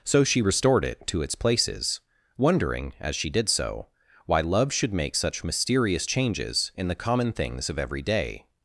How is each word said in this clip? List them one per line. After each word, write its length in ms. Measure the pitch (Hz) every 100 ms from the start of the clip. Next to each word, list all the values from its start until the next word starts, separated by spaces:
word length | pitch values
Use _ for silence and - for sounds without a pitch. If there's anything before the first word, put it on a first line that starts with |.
So 200 | - 143
she 180 | 135 127
restored 460 | 98 - 131 123
it 200 | 65 58 -
to 140 | 87
its 140 | 71
places, 640 | - 117 120 - - - - _ _ _ -
wondering, 560 | 139 180 80 60 67 -
as 160 | 73
she 140 | - 80
did 200 | 87 110
so, 380 | - 60 55 - _ _ _
why 160 | - 80
love 320 | 80 98 139
should 200 | - 127
make 240 | 95 71
such 280 | - 82 -
mysterious 640 | 85 - - 131 113 82
changes 680 | - 127 127 92 57 - - -
in 120 | 90
the 80 | 87
common 360 | 117 123 120
things 380 | - 67 62 -
of 80 | 78
every 240 | 67 71
day. 440 | 69 107 64 50 _ _